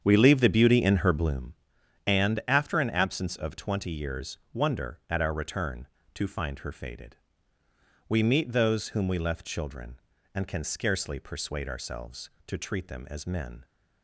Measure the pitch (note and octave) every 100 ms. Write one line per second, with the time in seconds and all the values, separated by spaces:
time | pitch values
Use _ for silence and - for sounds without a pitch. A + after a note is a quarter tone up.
0 | G2+ G#2 B2+ C#3+ A#2+ G#2+ A#2 A#2+ F2 G2+
1 | F#2+ D#2 E2 C#2 B1+ - _ _ _ _
2 | - G2 G2+ A2 - C#3 D3+ E3 B2 E2+
3 | F#2 - F2+ - D#2+ D#2 - G2 F2+ D#2
4 | C#2+ C2 C2 - _ A2+ D3+ G2+ B1+ -
5 | _ E2 D#2+ D#2 D2 G2 D#2 B1 B1 _
6 | _ - G2 - D#2 C2+ D2 - C2 A#1+
7 | A1+ _ _ _ _ _ _ _ _ _
8 | _ A2+ A2 C#3 B2 A#2+ A2+ A2 - A2
9 | F#2+ F2+ E2 E2 - - D2 C2+ A#1 B1+
10 | _ _ _ F#2+ F#2+ E2 D2+ - A2 F#2+
11 | - C#2 - D2 - D2+ C2 B1 - A#1
12 | A#1 A#1+ - _ - - - G2 - C2
13 | C#2 D2 - F2+ B1+ A#1 - _ _ _